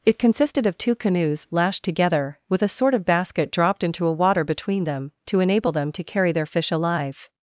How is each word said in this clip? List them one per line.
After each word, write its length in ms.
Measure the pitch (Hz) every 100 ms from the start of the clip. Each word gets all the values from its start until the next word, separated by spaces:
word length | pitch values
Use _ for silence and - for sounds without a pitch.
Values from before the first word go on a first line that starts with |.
It 140 | - -
consisted 480 | 240 - 285 285
of 140 | 220 -
two 160 | -
canoes 500 | 233 202 180 160 147 -
lashed 320 | 170 180 190
together, 560 | - 160 180 160 139 143 _
with 140 | 185
a 40 | 208
sort 280 | - 269
of 100 | 247
basket 460 | 175 170 185 - 151
dropped 320 | - 170 202
into 240 | 170 170 170
a 40 |
water 320 | 160 185 196
between 420 | 156 156 - 196
them, 260 | 160 139 139 _ -
to 140 | 190
enable 320 | 185 208 185
them 180 | 151 147
to 140 | -
carry 260 | 170 208 180
their 160 | 165 151
fish 240 | 170 160
alive. 580 | 165 170 170 139 139 - _ _